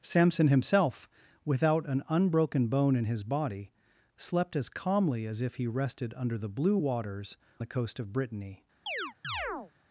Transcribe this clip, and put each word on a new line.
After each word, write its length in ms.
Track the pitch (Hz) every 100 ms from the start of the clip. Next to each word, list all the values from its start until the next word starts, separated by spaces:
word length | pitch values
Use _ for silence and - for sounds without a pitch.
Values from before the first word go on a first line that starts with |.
Samson 440 | - 175 175 - 156
himself, 600 | 135 - 202 151 - - _ - _
without 420 | 151 131 160 160 151
an 160 | 135 -
unbroken 580 | 160 190 160 156 135 117
bone 280 | 135 139
in 100 | 127
his 180 | 110 117
body, 480 | 101 143 143 101 101 _ _ _ _ -
slept 380 | - 175 175
as 140 | 147 123
calmly 580 | - 180 202 185 117 110
as 140 | 110
if 140 | 123
he 120 | - 120
rested 460 | 120 135 - 120 120
under 200 | 123 113
the 120 | 107
blue 280 | 104 170 208
waters 600 | 143 120 104 98 101 - _ _
the 80 | 120
coast 340 | 131 117 -
of 120 | 107
Brittany. 500 | 117 127 107 98 98 _ _ - 605 539 - 1077 988 587 320 196 _ _